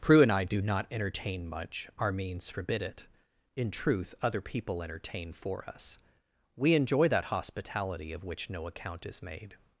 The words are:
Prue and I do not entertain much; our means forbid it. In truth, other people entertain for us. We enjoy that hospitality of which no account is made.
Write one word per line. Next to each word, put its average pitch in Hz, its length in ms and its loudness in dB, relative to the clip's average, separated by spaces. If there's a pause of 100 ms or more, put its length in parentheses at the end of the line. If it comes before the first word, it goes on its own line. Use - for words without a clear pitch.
Prue 156 220 10
and 113 80 8
I 98 120 4
do 98 180 0
not 101 280 0
entertain 98 580 -4
much; 82 400 -8 (120)
our 110 120 2
means 92 380 -4
forbid 104 320 -2
it. - 240 -8 (500)
In 123 140 0
truth, 98 520 0
other 107 200 0
people 98 400 -4
entertain 82 500 -8
for - 380 -6
us. - 300 -10 (560)
We 147 180 4
enjoy 143 340 4
that 110 180 2
hospitality 95 840 -4
of 85 120 -8
which 87 260 -6
no 85 180 -4
account 85 380 -8
is - 160 -6
made. 90 340 -12 (240)